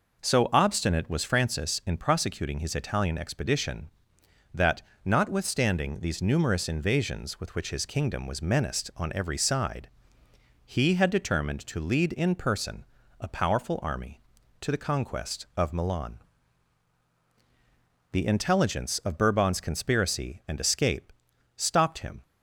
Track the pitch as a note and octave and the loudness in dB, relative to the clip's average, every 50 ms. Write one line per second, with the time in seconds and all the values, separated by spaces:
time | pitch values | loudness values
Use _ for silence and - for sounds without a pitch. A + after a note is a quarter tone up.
0 | _ _ _ _ - - - B2+ A#2 - - C3+ F3+ G#3 G3+ - - G#2+ E2+ E2 | _ _ _ _ 0 4 4 4 4 6 6 4 4 4 2 2 2 4 2 2
1 | D#2+ - D#2+ D2+ - - - B2 B2+ A#2+ - - D2+ D2 - - _ F#2+ E2+ - | 2 0 -2 -4 0 2 2 2 2 2 -2 -4 -4 -4 -6 -4 _ -2 -2 0
2 | - - D#3 E3 - F#2+ - - E2 C#2+ C#2+ C#2+ D#2+ D#2+ - C#2+ - - - G#2 | 2 0 2 2 0 -4 -4 -4 -4 -4 -2 -4 -4 -4 -4 -4 -4 -2 0 0
3 | G2+ F2 D#2+ D2 D2+ - - - D2 G#2+ C#3+ C#3+ - - B1+ A1 - - _ _ | 0 0 0 -2 -6 -10 -8 -6 -2 -2 0 0 -2 -6 -6 -8 -12 -16 _ _
4 | _ _ _ _ _ _ _ _ _ _ - D#2+ F2+ E2 - - - _ _ _ | _ _ _ _ _ _ _ _ _ _ 0 4 4 4 4 2 -6 _ _ _
5 | - F#2+ G#2 C#3+ G#3 - F#3+ F#3+ F#3 - - - B2+ G#2+ F#2 D#2+ D2 C#2 D2+ - | 0 2 2 2 2 2 0 -2 -2 -2 0 2 2 2 2 2 0 -4 -6 -4
6 | - E2 D#2+ - F2+ G2+ C3+ E3 E3 B2+ G2 F2 - - E2 D#2 D2+ G2 A#2 C#3+ | -4 -4 -2 0 0 2 2 4 4 2 2 0 0 -2 -4 0 0 2 2 2
7 | A#2 - - G#1+ A#1 C#2 - _ - - - F2 D#2+ - - C2+ - - - C#3 | 0 -2 -6 -8 -8 -12 -10 _ -12 -6 -6 -6 -6 -4 -6 -6 -6 -4 -2 -2
8 | D3 B2 D#2+ B1+ C2 C2 C#2 D2 D#2 E2 A2+ D3 B2 C#2 - - - - _ - | -2 0 -2 -4 -6 -6 -8 -4 0 2 2 2 2 0 -4 -6 -8 -8 _ -6
9 | F2 D#2 - G2 F#2 E2 C#2+ C#2+ - - C3 C3+ A#2 C2+ A1 B1 - - _ _ | -6 -4 -2 -4 -4 -4 -2 -2 0 0 0 0 -2 -4 -6 -8 -14 -16 _ _
10 | _ _ _ _ - _ - _ _ _ _ _ _ _ - A#2+ C3 E3 F#3 F3+ | _ _ _ _ -20 _ -20 _ _ _ _ _ _ _ 0 4 4 4 6 4
11 | F#3+ F#3 G3+ - - - - D#2 D2 D2 D2 C#2+ - - - E2+ D#2 E2+ A#2 D3+ | 4 4 2 0 0 0 0 0 0 0 -4 -4 -8 -8 -6 -4 -2 0 2 2
12 | F3 D#3+ - - E3 F3+ F3+ - - B2+ G#2+ - - - G#2 - - _ _ - | 2 0 0 0 0 0 0 0 0 -2 0 0 -2 -8 -8 -12 -16 _ _ -20
13 | _ _ - - - - - - F#2 E2+ G2+ A#2+ - - E3+ - - D#2+ C2+ B1+ | _ _ -12 -10 -10 -10 -2 0 2 2 2 2 2 -2 -4 -2 -2 -4 -4 -4
14 | B1 C#2 C#2+ _ _ _ _ _ _ _ _ _ - - - - - - D3 C#3 | -6 -10 -14 _ _ _ _ _ _ _ _ _ -4 -2 -2 -2 0 0 0 0
15 | B2 - - B1 - - - - - _ _ - F2 D#2+ E2 E2+ E2+ F#2 F#2 E2 | 0 -2 -4 -6 -6 -6 -10 -10 -10 _ _ 0 0 0 0 -2 0 0 -2 -2
16 | C2 A#1 A1+ - _ _ _ _ _ _ _ _ _ _ _ _ _ _ _ _ | -4 -8 -10 -16 _ _ _ _ _ _ _ _ _ _ _ _ _ _ _ _
17 | _ _ _ _ _ _ _ _ _ _ _ _ _ _ _ _ _ _ _ _ | _ _ _ _ _ _ _ _ _ _ _ _ _ _ _ _ _ _ _ _
18 | _ _ - F#2 - A2 G#2 G#2 - - F#3 G3 E3 G#2 - C2+ B1+ - - - | _ _ -2 0 2 4 2 2 4 2 4 4 4 2 0 -4 -6 -6 -6 -4
19 | _ G2+ E2 - G#2+ A2 G2+ G#2+ G2+ F#2+ F2+ - - - D#2 - - - B2+ A2+ | _ -4 0 2 2 4 4 4 4 2 2 0 -4 -4 -6 -4 0 0 2 2
20 | G2 - - - C2 B1 - - _ - D#2 C#2 C2 - - - C#3+ B2+ E2+ - | 2 0 -2 -4 -6 -8 -10 -12 _ -8 -6 -2 0 -2 0 2 2 0 0 -2
21 | _ - - _ _ _ _ _ _ _ _ - - - - E3+ D#3+ D#3+ - - | _ -16 -20 _ _ _ _ _ _ _ _ -6 -6 2 4 4 2 2 0 -8
22 | - - - A1+ - _ _ _ | -10 -10 -12 -14 -18 _ _ _